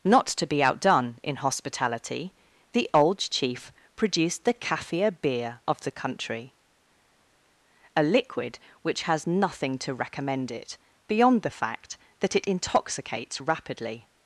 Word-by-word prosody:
Not 245 +8 +7
to 170 - -1
be 145 -2 +2
outdone 130 -4 +4
in 150 -2 -4
hospitality, 135 +3 -3 0.4
the 240 - +2
old 160 +6 +6
chief 125 -2 -1 0.2
produced 175 -6 +1
the 240 - +5
kaffir 185 -1 0
beer 120 -4 -2
of 155 - 0
the 140 - -5
country, 130 -2 -6 1.4
a - - +6
liquid - - +1 0.2
which - - -1
has 160 -1 0
nothing 170 -7 0
to 135 +1 -5
recommend 135 -1 -4
it 115 - -10 0.3
beyond 240 +2 +6
the - - -4
fact - - -5 0.2
that 195 0 0
it 200 - +2
intoxicates 185 -3 -1
rapidly. 125 -6 -5
145 Hz, 130 wpm, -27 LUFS, 130-185 Hz, 1.4 s, Not